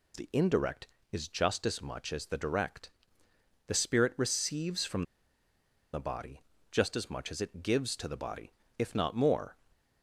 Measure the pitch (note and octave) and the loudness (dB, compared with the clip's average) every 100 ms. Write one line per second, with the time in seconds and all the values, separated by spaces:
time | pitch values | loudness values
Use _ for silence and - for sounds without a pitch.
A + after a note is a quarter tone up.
0 | _ - - C3 F3+ F2 C2+ - - _ | _ -14 -2 2 4 4 2 -4 -16 _
1 | _ E2+ D#2 - F2 - G#2+ - C#2+ B1 | _ -8 -6 2 2 4 -2 -2 -6 -8
2 | - D#2 - D#2 D#2 F2+ F2 - - _ | -6 -6 -4 -2 0 0 0 -6 -20 _
3 | _ _ _ _ _ _ - G#2+ - A#2+ | _ _ _ _ _ _ -2 -2 2 4
4 | B2 - B2 - - D3 E3 F3+ - F#2 | 4 4 0 0 -2 -2 -4 -4 -2 -2
5 | F2 _ _ _ _ _ _ _ _ D2+ | -2 _ _ _ _ _ _ _ _ -6
6 | C#2 A#1+ - C2+ _ _ _ - G#2 A#2+ | -4 -6 -8 -16 _ _ _ 2 2 0
7 | - C2 - D#2+ G2+ F2+ F#2+ B2+ B2+ - | -4 -6 -6 -4 -4 -2 2 2 2 -6
8 | - C3 C3 G#2+ - _ _ - A#2 G#2+ | -6 -4 -6 -8 -12 _ _ -4 -2 2
9 | D#2 A2+ C#3+ G#2+ - - _ _ _ _ | 0 4 4 4 -2 -14 _ _ _ _